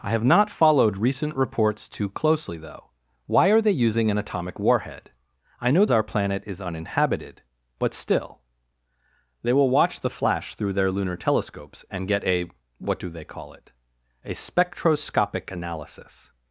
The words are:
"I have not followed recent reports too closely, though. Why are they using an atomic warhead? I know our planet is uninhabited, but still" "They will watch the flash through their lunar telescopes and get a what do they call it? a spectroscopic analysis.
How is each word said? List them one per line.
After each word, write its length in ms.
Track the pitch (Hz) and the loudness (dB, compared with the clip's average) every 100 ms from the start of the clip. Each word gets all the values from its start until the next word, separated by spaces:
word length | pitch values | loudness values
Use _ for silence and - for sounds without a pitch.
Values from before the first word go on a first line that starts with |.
"I 60 | 101 | 0
have 140 | 110 | 0
not 260 | 117 175 208 | 4 4 2
followed 480 | - 156 147 113 95 | 2 4 6 4 2
recent 380 | 117 135 151 | 0 0 -4
reports 520 | 135 127 - 107 107 - | -2 -2 2 0 0 -10
too 220 | - 101 | -4 -4
closely, 480 | - 156 156 - 82 | 0 2 2 -2 -8
though. 320 | 78 73 _ _ _ _ - | -10 -14 _ _ _ _ 0
Why 220 | 113 175 | 4 4
are 120 | 220 | 4
they 240 | 214 160 | 2 2
using 240 | 117 110 110 | 2 4 2
an 80 | 104 | 0
atomic 400 | 101 90 87 - | -2 -4 -4 0
warhead? 540 | 104 123 - 69 - _ _ _ _ _ | 2 2 0 -14 -18 _ _ _ _ _
I 100 | 123 | 2
know 160 | 156 208 | 4 4
our 140 | 117 | 4
planet 400 | 107 110 101 98 | 2 0 0 -2
is 160 | - 92 | -6 -8
uninhabited, 840 | 92 82 85 - 151 87 71 - _ _ _ _ | -6 -6 -4 -2 0 -2 -6 -16 _ _ _ _
but 160 | 123 | -4
still" 460 | - - 160 80 - _ _ _ _ _ _ _ _ _ _ | -4 -2 -2 -2 -18 _ _ _ _ _ _ _ _ _ _
"They 100 | 117 | 0
will 180 | 135 135 | 4 4
watch 300 | 135 175 - | 4 2 0
the 100 | - | -6
flash 440 | - 120 85 - | -2 -2 -2 -6
through 180 | - 101 | -4 -2
their 180 | 98 95 | 0 0
lunar 240 | 98 92 | 0 -4
telescopes 680 | 87 - 135 - - 73 - - | -2 0 0 -2 -12 -16 -18 -10
and 200 | 95 95 | -8 -2
get 160 | 101 | 0
a 260 | - 90 87 _ _ _ | 0 0 -2 _ _ _
what 200 | 92 98 | -4 -4
do 100 | 92 | -4
they 140 | 82 | -8
call 300 | 78 - 76 | -12 -12 -14
it? 180 | 73 _ _ _ _ _ _ | -16 _ _ _ _ _ _
a 100 | 113 | -8
spectroscopic 1120 | - - - 180 - 170 151 - - 104 - - | -6 -2 -2 -2 0 0 0 0 0 0 -4 -6
analysis. 840 | 92 87 80 73 - - - - _ _ | -8 -6 -8 -10 -16 -18 -20 -20 _ _